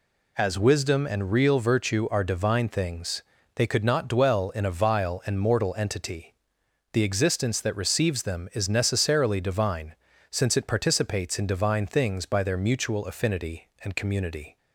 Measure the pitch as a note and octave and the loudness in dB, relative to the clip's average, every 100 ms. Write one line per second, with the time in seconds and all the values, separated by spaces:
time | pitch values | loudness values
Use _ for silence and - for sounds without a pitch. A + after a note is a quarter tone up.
0 | _ _ _ - G#2 F2+ A2+ D3 C3+ C#3 | _ _ _ -2 -2 2 4 4 4 0
1 | D3 G#2 F#2+ A2+ C#3 C#3 A2+ B2+ - G#2+ | 0 -2 0 2 4 2 2 0 0 -2
2 | A2+ G#2 F#2+ F2+ G#2 A#2 A#2 - F2+ E2+ | 0 -2 0 0 2 2 0 -2 -4 -6
3 | E2+ - _ _ _ - A#2+ A2+ A2 B2 | -8 -8 _ _ _ -2 0 2 2 0
4 | A#2+ A#2 C3+ G#2+ F#2 A2 G2+ E2+ G#2+ G#2+ | 0 4 4 4 0 -2 -2 2 2 2
5 | F2+ F2+ - G2 G#2 A#2 G2 F#2 G#2 - | 0 -4 -4 0 2 2 2 -2 -4 -4
6 | - E2+ - _ _ _ _ _ _ A2+ | -8 -10 -12 _ _ _ _ _ _ 0
7 | G#2+ G2 E3 - B2 G#2 A2 G2+ F#2 - | 0 2 0 2 -2 -2 -4 -2 -2 0
8 | E3 C3 - F2 F2+ - F#2 A2 A#2+ A#2+ | 0 0 -4 -6 -6 -4 0 2 2 0
9 | - D3+ B2 G2 F#2+ F#2 G#2+ E2+ D#2+ - | 2 2 2 0 -2 0 0 -2 -10 -18
10 | _ _ _ - B2 C#3 - A#2 E3 - | _ _ _ -2 0 0 0 -2 0 0
11 | D#3 G2+ F2+ - G2 F#2 G#2 G#2+ G2+ D3 | 0 -2 -2 -4 -2 0 2 0 0 0
12 | A#2+ F#2+ - G2+ G2 F#2 G2+ B2+ - G#2+ | 0 -4 -2 0 0 0 0 0 -2 -4
13 | F#2 - A#2 F#2 E2 E2 _ _ G#2 - | -6 -2 -2 -2 -6 -10 _ _ -8 -4
14 | G2+ G2+ F2+ D#2 C#2+ _ _ | -2 0 -2 -6 -14 _ _